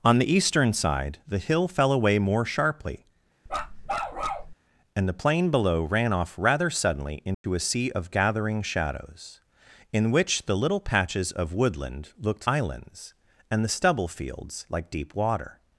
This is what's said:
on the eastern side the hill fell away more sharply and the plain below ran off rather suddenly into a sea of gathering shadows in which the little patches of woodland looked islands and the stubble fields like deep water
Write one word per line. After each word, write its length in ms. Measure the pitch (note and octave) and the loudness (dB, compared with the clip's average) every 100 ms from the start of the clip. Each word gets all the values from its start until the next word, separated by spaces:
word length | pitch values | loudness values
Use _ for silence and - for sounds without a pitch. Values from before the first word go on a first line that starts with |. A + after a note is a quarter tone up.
on 140 | - A#2 | 6 4
the 160 | B2 | 4
eastern 400 | F#3 - D#3+ B2 | 2 2 2 2
side 460 | G#2+ E2 C#2 C#2+ - - | 2 0 0 -4 -10 -6
the 100 | G2 | -4
hill 300 | - D#3+ F3+ | 0 0 0
fell 240 | - C3+ | 2 2
away 260 | C3+ G#2 G#2 | 4 4 4
more 260 | G2 G#2+ | 4 2
sharply 600 | A#2 - D3+ D3+ - - _ _ _ _ - - - - - - - - - - - - _ _ _ | 0 0 -2 -2 -10 -10 _ _ _ _ -8 -6 -6 -12 -6 -6 -6 -6 -6 -6 -10 -16 _ _ _
and 120 | G#2 F#2+ | -2 0
the 120 | F2 | 0
plain 320 | D3 D#3+ F3+ | 0 2 2
below 320 | C#3+ G2 E2 | 2 4 2
ran 280 | D#2 G#2 A#2 | 2 0 2
off 240 | F#2 E2+ - | 0 -2 0
rather 320 | G#2+ D3 E3+ | 2 2 0
suddenly 500 | - F2+ D2 C#2+ D2+ F#2 | 0 0 0 -4 -6 -6
into 260 | F#2+ G2+ | -4 -2
a 80 | F2+ | -2
sea 300 | - A#2+ B2 | 0 -2 -2
of 200 | G2+ F2 | -4 -2
gathering 520 | G2+ G2+ A2 G#2+ G#2+ | 2 2 2 -2 -2
shadows 760 | G#2 F#2+ D#2 B1+ - E2 - - _ _ - - _ | -2 -2 -2 -4 -12 -18 -20 -20 _ _ -20 -20 _
in 180 | G#2+ A2 | 0 4
which 360 | C#3 F#3 - - | 2 2 -2 0
the 100 | G2 | 0
little 240 | D3 G3 | 0 -2
patches 520 | - G#2 F2+ G2+ F#2 | 2 0 2 -2 -4
of 200 | - E2 | -2 -4
woodland 560 | F#2 B2+ D2 C2 C2 D2+ - | 0 0 0 -8 -8 -12 -6
looked 300 | G#2+ G#2+ | -4 -2
islands 680 | - D3 F2+ B1+ - - - _ _ _ _ | -2 0 -2 -6 -14 -18 -20 _ _ _ _
and 120 | G#2+ | 0
the 60 | A2 | 0
stubble 400 | - F#3 C#3 F2 | 2 2 2 -4
fields 560 | - C2 B1+ - - - | -6 -8 -8 -12 -14 -6
like 200 | E2+ E2 | -6 -4
deep 240 | D#2+ C#2+ | -8 -6
water 460 | G2 G#2+ G#2+ - - _ | -2 -2 -2 -6 -16 _